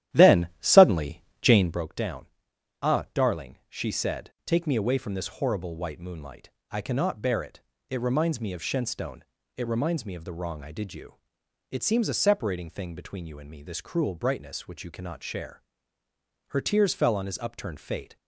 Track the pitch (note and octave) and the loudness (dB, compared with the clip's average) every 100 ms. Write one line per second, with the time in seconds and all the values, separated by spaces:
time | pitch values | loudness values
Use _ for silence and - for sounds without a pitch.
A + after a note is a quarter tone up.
0 | _ B2+ F3+ F#2 F2 _ - - F3 E2+ | _ 8 10 10 2 _ 6 10 10 6
1 | D2 - _ _ - A2 F2+ F2 E2 - | -2 -8 _ _ 6 6 6 -2 -6 -6
2 | G#2 C2+ - _ _ _ _ _ D3 C3 | -6 -8 -14 _ _ _ _ _ 0 0
3 | - - B2+ F2 C2 - _ - A2+ - | -2 2 2 2 -6 -16 _ -6 -4 -2
4 | G2 C#2 - _ - E3+ D#3+ A#2+ G#2 C3 | -2 -4 -10 _ -2 0 2 0 2 0
5 | A2 F#2+ - - C3 G2+ F2 E2 F2 D2+ | -2 -6 -6 -4 -2 -2 -4 -6 -6 -6
6 | F2+ E2+ C#2+ A#1+ - _ _ G#2 - B2+ | -10 -8 -10 -14 -20 _ _ -6 -2 -2
7 | F3+ A2+ B2+ G#2+ C#2+ - _ _ _ C3 | -2 -2 -2 -2 -4 -14 _ _ _ -4
8 | B2 C3+ E3 B2+ A2 F2 - C3+ A#2+ - | 0 0 0 0 -4 -4 -4 -4 -4 -6
9 | D#2+ B1 _ _ _ - A#2 A#2 D3+ E3 | -8 -10 _ _ _ -8 -2 0 0 -2
10 | G2+ F2 E2 E2+ F2 D#2 C#2+ E2 G#2 D#2 | -4 -8 -8 -6 -6 -6 -8 -8 -8 -8
11 | C2+ _ _ _ _ _ _ C3+ - A#3 | -14 _ _ _ _ _ _ -6 0 0
12 | F3+ A#2 G3+ G#3 A2 F2+ E2+ - F2+ E2 | 0 0 0 2 0 -4 -6 -8 -8 -8
13 | - F#2+ E2 D2 D2 D2 D2+ E2+ - E3+ | -8 -8 -8 -10 -12 -14 -10 -10 -6 -2
14 | A#2+ E2+ A#2+ C#3 C#2+ - - F2 F2 - | -2 -2 -2 -2 -8 -12 -12 -12 -12 -10
15 | F2+ D#2+ - G2+ D2 - _ _ _ _ | -10 -8 -8 -8 -8 -14 _ _ _ _
16 | _ _ _ _ _ C#3 - G#3 G3 - | _ _ _ _ _ -4 0 2 2 2
17 | C3+ G2+ F#2+ F#2 A#2+ - F#2+ D#2+ - F#2 | 0 2 -4 -6 -8 -8 -8 -10 -6 -8
18 | - - | -8 -20